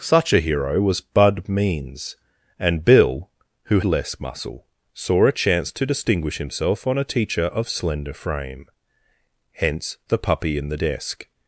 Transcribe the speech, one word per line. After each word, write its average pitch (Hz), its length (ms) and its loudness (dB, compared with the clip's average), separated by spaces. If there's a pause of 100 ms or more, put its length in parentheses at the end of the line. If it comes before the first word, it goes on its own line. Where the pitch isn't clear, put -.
Such - 320 2
a 98 60 6
hero 76 420 0
was 98 180 2
Bud 101 480 2
Means; 82 680 -4 (400)
and 85 260 0
Bill, 90 460 6 (360)
who 101 180 4
less 82 380 -2
muscle, 62 440 -12 (280)
saw 95 340 2
a 139 60 2
chance 87 400 0
to - 120 -4
distinguish 85 520 -2
himself 82 500 -4
on 131 100 -2
a 139 60 -4
teacher 104 420 -2
of 113 220 -4
slender 76 460 -4
frame. 69 540 -8 (840)
Hence - 460 -4 (100)
the 113 100 0
puppy 78 400 -2
in 71 120 -6
the 76 80 -4
desk. 76 520 -6 (200)